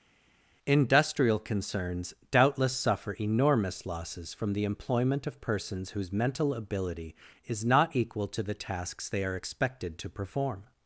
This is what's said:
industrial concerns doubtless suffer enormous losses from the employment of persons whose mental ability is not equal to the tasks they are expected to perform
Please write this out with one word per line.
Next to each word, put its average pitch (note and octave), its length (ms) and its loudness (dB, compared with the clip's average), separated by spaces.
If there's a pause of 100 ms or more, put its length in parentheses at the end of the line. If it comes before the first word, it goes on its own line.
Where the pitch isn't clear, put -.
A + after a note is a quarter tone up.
(680)
industrial C3+ 720 4
concerns F2+ 760 -4 (180)
doubtless C3 460 4
suffer G#2+ 420 -2
enormous A2 680 2
losses E2+ 480 -8
from G2+ 180 -2
the G#2 120 0
employment B2+ 600 0
of - 140 -6
persons G2 520 -4
whose F#2+ 200 -4
mental C3 420 0
ability F#2 640 -4 (320)
is A2 180 -4
not C3+ 300 4
equal A2 320 0
to G#2+ 160 -4
the G2+ 120 -4
tasks - 540 -8
they G2+ 140 -2
are F#2+ 140 -2
expected G2+ 640 -6
to F#2 100 -10
perform G#2 540 -6 (220)